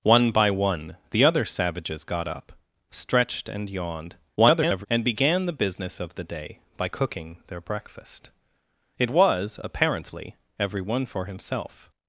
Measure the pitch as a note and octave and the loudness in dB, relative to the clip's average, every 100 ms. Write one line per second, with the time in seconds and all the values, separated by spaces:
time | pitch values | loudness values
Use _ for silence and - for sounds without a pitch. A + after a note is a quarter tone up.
0 | G#2+ A#2 A#2+ A2 G#2 G2 G2 E2+ D#2 - | 8 6 6 4 2 2 0 0 -6 -14
1 | _ G#2 C#3+ E3 G#2+ - F2+ E2 - D#2 | _ 4 4 4 -4 -2 -2 -2 -8 -8
2 | - F2 E2 D#2 - - _ _ _ - | -6 -6 -4 -8 -12 -20 _ _ _ -8
3 | - B2 B2 - - G#2 G2+ F#2+ F2 D#2+ | 0 0 0 -4 -6 -8 -6 -6 -6 -6
4 | D#2+ - _ - A#2 E3 D#3 C3 G2+ A#2 | -10 -16 _ 6 6 6 2 -2 0 0
5 | A#2 A2 C#3 F3+ F3+ D3+ G2 - F#2 - | 0 0 2 2 -2 0 -2 -2 -6 -6
6 | E2+ - F2 D#2+ D2+ - _ - F2+ - | -8 -8 -8 -8 -10 -14 _ -6 -6 -2
7 | C3+ F#2 D#2+ E2+ _ F2 - G#2 - - | -4 -4 -12 -16 _ -12 -6 -8 -8 -18
8 | - - - _ _ _ _ _ _ _ | -16 -16 -18 _ _ _ _ _ _ _
9 | A#2+ D3 F#3+ F#2 G#2 - - - D#3+ G2 | 2 4 4 4 -2 -6 -8 -2 0 0
10 | - E2 - - _ - G2+ G2 F#2+ B2 | -6 -12 -12 -16 _ -4 -2 -2 -2 -2
11 | B2+ G2+ F#2 F#2 - B2 - - - _ | -2 -4 -6 -8 -6 -6 -6 -14 -20 _